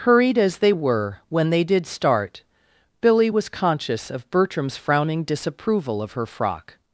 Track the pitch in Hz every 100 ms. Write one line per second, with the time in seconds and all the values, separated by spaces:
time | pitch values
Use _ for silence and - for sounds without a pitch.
0 | 247 240 254 240 196 175 208 185 143 113
1 | 104 104 _ 160 160 170 170 190 160 -
2 | 151 113 101 - _ _ _ _ _ _
3 | 233 226 226 214 - - 180 156 - 113
4 | - 131 - 180 190 - 139 - - 147
5 | 151 160 156 147 - - - 214 135 104
6 | 107 127 113 - 107 82 - _ _